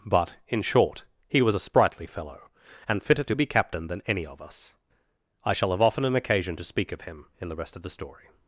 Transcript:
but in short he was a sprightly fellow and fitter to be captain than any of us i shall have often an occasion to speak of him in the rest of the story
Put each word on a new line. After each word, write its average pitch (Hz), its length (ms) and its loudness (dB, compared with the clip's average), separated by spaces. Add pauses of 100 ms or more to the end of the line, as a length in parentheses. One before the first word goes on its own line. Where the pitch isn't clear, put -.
but 92 300 2 (120)
in 113 140 0
short - 440 2 (220)
he 139 140 2
was 110 140 4
a 98 60 -2
sprightly - 480 2
fellow 76 320 -12 (480)
and 104 160 -4
fitter 143 220 4
to 143 100 -2
be 143 100 0
captain 82 420 -2
than 87 200 -6
any 92 180 -4
of 71 160 -18
us - 340 -14 (680)
i 107 100 0
shall 95 180 0
have 92 100 0
often 113 240 4
an 131 100 0
occasion 95 420 0
to 85 60 -12
speak - 280 -4
of 80 100 -10
him 78 240 -16 (160)
in 90 80 -8
the 80 60 -8
rest 80 200 -10
of 85 80 -14
the 82 60 -10
story - 400 -14 (180)